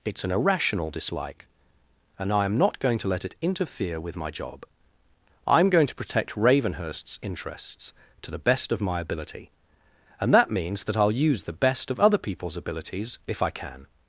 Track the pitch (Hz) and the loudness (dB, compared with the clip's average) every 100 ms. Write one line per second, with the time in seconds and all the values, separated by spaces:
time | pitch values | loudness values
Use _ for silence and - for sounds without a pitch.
0 | - - 92 92 165 185 - 95 80 78 | -4 -4 0 2 2 2 0 -2 -4 -4
1 | - 80 71 - - _ _ _ _ _ | -6 -4 -6 -12 -20 _ _ _ _ _
2 | _ - 98 104 98 110 190 - 131 113 | _ -6 0 2 2 2 2 2 0 0
3 | 98 92 92 - 175 185 170 - 90 80 | 0 -2 -4 -4 -4 -2 -4 -2 -4 -2
4 | 85 80 76 - 67 64 - _ _ _ | -6 -6 -6 -6 -10 -10 -18 _ _ _
5 | _ _ _ _ - 139 190 170 143 - | _ _ _ _ 2 4 6 6 4 -2
6 | - 113 - - 113 139 113 80 82 - | -2 -2 -2 4 6 6 4 -2 -6 -8
7 | - - 101 92 - 78 - - - _ | -10 -8 -8 -6 -8 -10 -14 -12 -14 _
8 | _ _ - 80 120 131 - 113 98 87 | _ _ -10 0 2 2 0 -2 0 -2
9 | 82 85 76 - - _ _ _ _ _ | -2 -6 -6 -12 -16 _ _ _ _ _
10 | _ _ 107 208 240 104 85 101 - 104 | _ _ 4 4 4 -2 -2 -4 -2 2
11 | 107 117 156 117 - 82 131 131 - 127 | 2 4 2 0 -4 0 0 0 -6 4
12 | 214 185 - 90 85 85 85 80 - 92 | 4 4 -2 -4 -6 -6 -6 -6 -6 -6
13 | 113 - - - 87 - 73 65 71 _ | -6 -8 -8 -2 -2 -2 -12 -14 -20 _